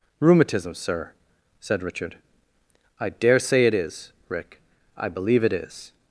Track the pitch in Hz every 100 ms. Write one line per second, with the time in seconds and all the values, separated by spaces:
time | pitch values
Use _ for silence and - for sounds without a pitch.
0 | _ _ 156 175 143 101 87 82 - 85
1 | 78 _ _ _ _ _ - 101 90 -
2 | 85 - _ _ _ _ _ _ _ _
3 | 107 - 117 127 - 131 120 104 80 -
4 | - _ _ 87 - - _ _ _ -
5 | 104 90 98 123 110 92 - - - _
6 | _